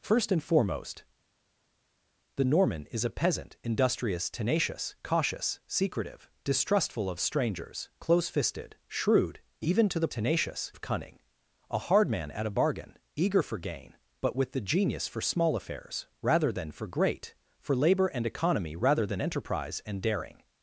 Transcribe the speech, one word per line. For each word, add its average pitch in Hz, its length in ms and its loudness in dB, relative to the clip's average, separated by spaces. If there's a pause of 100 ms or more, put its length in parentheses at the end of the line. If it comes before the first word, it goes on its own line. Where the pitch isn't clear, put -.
First 226 300 2
and 170 120 4
foremost, 98 600 2 (1300)
the 135 80 0
Norman 127 480 2
is 110 120 -4
a 117 60 -2
peasant, 139 540 -2
industrious, 113 680 0
tenacious, - 720 -2
cautious, - 640 -2
secretive, 98 640 -4 (140)
distrustful 135 680 0
of 87 100 -6
strangers, - 760 -4
close 170 320 2
fisted, - 460 -4 (120)
shrewd, 147 520 2 (200)
even 190 280 2
to 170 120 -2
the 160 80 2
tenacious - 640 -2
of - 100 -20
cunning, - 400 -4 (500)
a - 80 0
hard 190 320 4
man 85 220 -2
at 110 140 -4
a 101 100 -2
bargain, 131 400 -2 (180)
eager 185 280 2
for 104 160 -4
gain, 82 380 -8 (240)
but 127 140 0
with 135 160 0
the 131 100 -2
genius 113 460 0
for - 140 -6
small 165 340 0
affairs - 540 -8 (120)
rather 139 300 2
than 85 220 -4
for 104 160 -8
great, 143 460 -2 (260)
for 135 160 0
labor 180 320 4
and 120 180 -2
economy 110 480 0
rather 117 320 2
than 98 140 -2
enterprise 90 680 -4
and 98 160 -4
daring. 92 400 -2 (200)